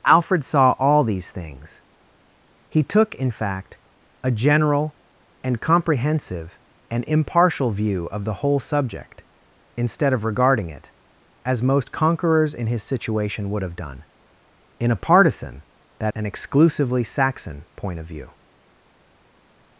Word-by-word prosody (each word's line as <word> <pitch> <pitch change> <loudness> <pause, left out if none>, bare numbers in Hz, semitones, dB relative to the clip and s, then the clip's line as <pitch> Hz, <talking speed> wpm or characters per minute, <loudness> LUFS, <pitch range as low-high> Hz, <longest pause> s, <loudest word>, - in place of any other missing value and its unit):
Alfred 170 -1 +5
saw 130 -2 +4
all 145 +3 +5
these 95 -6 -2
things. 80 -6 -13 0.9
He 155 - +2
took, 215 +8 +2
in 130 -1 -2
fact, 100 -4 -6 0.5
a 130 - +1
general, 145 +4 +2 0.5
and 125 -2 -2
comprehensive, 150 - 0 0.3
and 120 +1 -3
impartial 155 -3 +2
view 100 -4 -2
of 105 0 -7
the 110 -2 -3
whole 140 +5 0
subject, 140 -2 -4 0.5
instead 120 +4 +1
of 120 -4 -1
regarding 115 -3 +2
it, 75 -4 -17 0.5
as 125 -2 -1
most 135 +1 +1
conquerors 160 -1 +2
in 120 -5 -5
his 115 -2 -2
situation 110 -5 -3
would 105 -1 -3
have 90 -2 -8
done, 75 -4 -12 0.7
in 120 0 +1
a - - +2
partisan, 95 - +3 0.4
that 110 -1 -2
an 110 -1 -5
exclusively 140 +2 +2
Saxon 115 - -1
point 90 -4 -7
of 80 - -11
view. 80 -3 -13
125 Hz, 130 wpm, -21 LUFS, 100-145 Hz, 0.9 s, Alfred